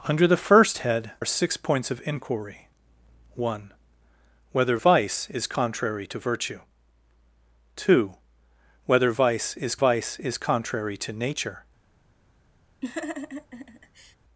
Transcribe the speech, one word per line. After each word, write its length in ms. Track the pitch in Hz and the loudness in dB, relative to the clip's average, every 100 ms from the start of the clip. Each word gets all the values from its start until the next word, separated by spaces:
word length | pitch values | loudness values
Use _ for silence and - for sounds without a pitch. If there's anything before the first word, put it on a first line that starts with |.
Under 200 | - 151 | -2 2
the 120 | 175 170 | 4 4
first 420 | - 208 220 - | 8 8 8 2
head 320 | 123 117 113 - | -2 -2 -4 -10
are 60 | |
six 320 | - - 175 - | -6 -2 -2 -2
points 340 | - 139 117 | 0 0 0
of 120 | 123 | -6
inquiry: 640 | - 147 - 117 104 98 _ _ _ _ _ - - | -6 -6 -4 -6 -6 -16 _ _ _ _ _ -20 -18
one, 400 | - 117 107 101 _ _ _ _ _ _ _ _ | -4 -4 -4 -10 _ _ _ _ _ _ _ _
Whether 240 | 131 123 | 0 2
vice 540 | 117 175 165 101 - - | 4 6 6 2 -6 -6
is 160 | 127 - | -8 -4
contrary 640 | - 120 - 113 104 98 | -2 -2 -2 -4 -4 -8
to 100 | 110 | -6
virtue? 440 | 123 117 - 104 - _ _ _ _ _ _ _ _ _ _ - | -4 -4 -6 -10 -18 _ _ _ _ _ _ _ _ _ _ -6
Two, 400 | - 160 101 - _ _ _ _ _ _ - | 4 4 4 -8 _ _ _ _ _ _ 2
Whether 260 | 127 123 | 4 4
vice 440 | 113 127 113 - - | 2 2 2 -6 -8
is 200 | 127 | -8
vice 440 | - 131 117 - - | 0 2 2 -4 -8
is 200 | 139 - | -8 -6
contrary 580 | - 123 113 117 107 101 | -2 -2 -2 -6 -6 -6
to 160 | - | -10
nature? 540 | 107 120 151 107 87 _ _ _ _ _ _ _ _ _ _ _ _ 247 320 302 - 285 277 _ 240 254 226 - - - _ _ | -6 -6 -6 -8 -10 _ _ _ _ _ _ _ _ _ _ _ _ -12 -10 -10 -10 -12 -16 _ -20 -20 -20 -20 -20 -20 _ _